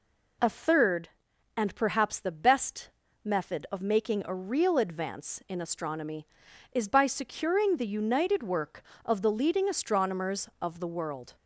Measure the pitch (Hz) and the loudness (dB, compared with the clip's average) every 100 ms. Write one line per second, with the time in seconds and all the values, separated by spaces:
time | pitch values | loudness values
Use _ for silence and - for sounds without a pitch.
0 | _ _ _ _ 226 - - 330 214 175 | _ _ _ _ 0 2 2 6 6 2
1 | 170 _ _ _ _ - 208 - 214 214 | -4 _ _ _ _ -4 -4 0 0 2
2 | 214 - 190 156 233 262 - - - _ | 0 0 -6 2 4 4 2 -6 -18 _
3 | _ _ 208 202 - 175 - 190 196 214 | _ _ -2 -2 -2 -8 -6 -6 0 0
4 | 214 208 - 185 185 269 370 320 196 160 | 2 -4 -2 -6 -2 0 2 2 0 -2
5 | 151 104 - - _ 185 170 - 160 156 | -6 -6 -8 -8 _ -6 -6 -6 -4 -4
6 | 156 156 - _ - - - 247 208 269 | -6 -8 -12 _ -20 -20 -4 -4 2 4
7 | 277 - 254 - 320 381 415 311 226 214 | 4 0 -6 -4 0 2 2 0 -2 -2
8 | 214 254 339 403 220 175 151 - - - | 0 2 2 0 0 -2 -2 -10 -20 -12
9 | - 208 214 214 294 381 392 - - 202 | -2 0 2 2 0 2 0 -2 0 0
10 | 190 185 185 196 - _ 170 170 170 170 | 2 -2 -2 -4 -6 _ -8 -6 -6 -4
11 | 156 139 120 - | -4 -6 -12 -20